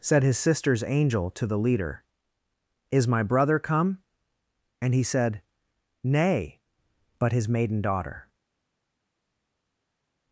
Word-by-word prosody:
Said 150 -3 +4
his 130 -4 +3
sister's 140 -7 +2
angel 125 -9 0
to 110 - -5
the 105 -2 -2
leader: 100 - -1 0.9
"Is 135 -2 +3
my 115 -2 +2
brother 140 +8 +3
come?" 165 +6 0 0.8
And 125 0 +1
he 130 - +3
said, 120 -3 -1 0.6
"Nay, 155 +8 +1 0.6
but 120 -1 +1
his 120 -3 0
maiden 115 -3 0
daughter." 95 -3 -5
125 Hz, 110 wpm, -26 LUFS, 110-140 Hz, 0.9 s, Said